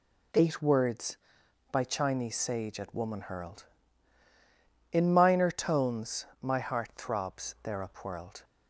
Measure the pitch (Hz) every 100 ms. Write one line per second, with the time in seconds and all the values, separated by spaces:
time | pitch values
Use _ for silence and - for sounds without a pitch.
0 | _ _ _ - 165 - 147 135 127 113
1 | - - _ _ _ _ _ 135 127 -
2 | 143 131 117 - - 117 110 101 98 110
3 | 110 104 - 92 87 - - _ _ _
4 | _ _ _ _ _ _ _ _ _ 170
5 | 175 175 180 180 180 - - 156 127 113
6 | 107 - - _ 131 131 120 123 107 -
7 | - 107 95 - - - 113 101 92 -
8 | 101 87 90 - _ _